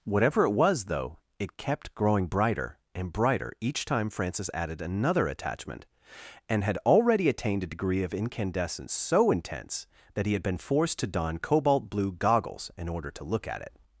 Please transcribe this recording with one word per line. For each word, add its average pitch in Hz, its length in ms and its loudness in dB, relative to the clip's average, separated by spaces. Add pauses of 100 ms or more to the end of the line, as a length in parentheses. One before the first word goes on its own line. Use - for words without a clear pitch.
Whatever 117 420 4
it 120 40 2
was, 127 360 2
though, 76 340 -4 (180)
it - 200 -6
kept - 360 -6
growing 104 320 4
brighter 95 540 0 (160)
and 90 180 -6
brighter 110 480 0
each 127 240 -2
time 110 240 0
Francis 92 420 -4
added 80 300 -4
another 104 460 0
attachment, - 580 -8 (640)
and 107 140 2
had 98 240 0
already 202 420 6
attained 101 340 0
a 90 40 -4
degree 95 340 0
of 90 100 -2
incandescence 92 800 -4
so 214 380 2
intense - 560 -2 (300)
that 101 100 0
he 104 80 2
had 98 80 0
been 90 160 -2
forced 151 420 0
to - 80 -2
don 82 300 -2
cobalt 139 540 2
blue 101 200 0
goggles 101 640 0
in 85 140 -6
order 78 220 -4
to - 120 -12
look 95 240 -2
at 52 140 -6
it. - 160 -14 (240)